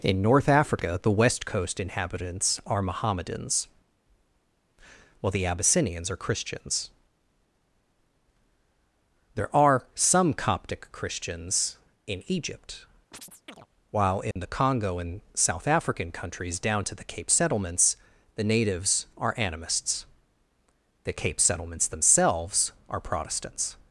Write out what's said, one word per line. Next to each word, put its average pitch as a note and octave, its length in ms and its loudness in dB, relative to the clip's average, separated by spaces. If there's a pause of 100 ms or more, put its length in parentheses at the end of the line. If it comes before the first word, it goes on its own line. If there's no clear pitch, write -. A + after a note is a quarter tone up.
In F#2+ 220 4
North C3 260 6
Africa, A#2 500 2
the A2 120 2
west A2+ 340 4
coast F2+ 340 -2
inhabitants F2+ 840 -4
are G2+ 160 0
Mohammedans, - 840 -2 (1500)
while G#2 100 0
the F#2+ 160 0
Abyssinians F2 640 2
are F#2 80 -4
Christians. - 720 -4 (2500)
There - 200 -4
are C#3+ 380 6
some F3+ 400 4
Coptic - 580 -2
Christians, - 840 -4 (280)
in F#2+ 220 -6
Egypt, - 580 -6 (1040)
while G2 280 2
in A2 220 -6
the G#2 120 -8
Congo G#2+ 460 0
and F2 220 -8 (140)
South - 340 0
African G#2+ 420 0
countries F2 480 -8
down G#2+ 240 0
to - 120 -6
the - 100 -16
Cape - 260 -8
Settlements, G#2 640 2 (400)
the A2 80 -2
natives G#2 640 2 (100)
are A2+ 180 -2
Animists. E2 680 -2 (1000)
The F#2+ 80 -4
Cape - 260 -2
Settlements E2 480 0
themselves F2 880 2 (160)
are F#2+ 100 -4
Protestants. - 800 -6 (140)